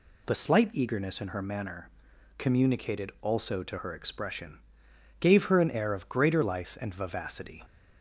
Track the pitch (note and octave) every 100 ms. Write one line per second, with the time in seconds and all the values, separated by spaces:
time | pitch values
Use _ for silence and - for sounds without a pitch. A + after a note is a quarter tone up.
0 | - - - A2+ - F3 A#3 - A#2+ G#2+
1 | F#2+ - G2 G2+ G2 G#2 G2 F2 - -
2 | - - - - C3 B2+ C3 B2 - G2+
3 | G2 - G#2 A2+ - G2 F2+ F#2+ F2+ E2
4 | - - G2+ - E2 D2 - - - -
5 | - - E3 G3+ - F#3 E3 A#2 G#2+ G2
6 | - B2+ D3+ D#3+ A2 F2+ F2 - A2 F2+
7 | F#2 F2+ D#2+ - - - - - _ _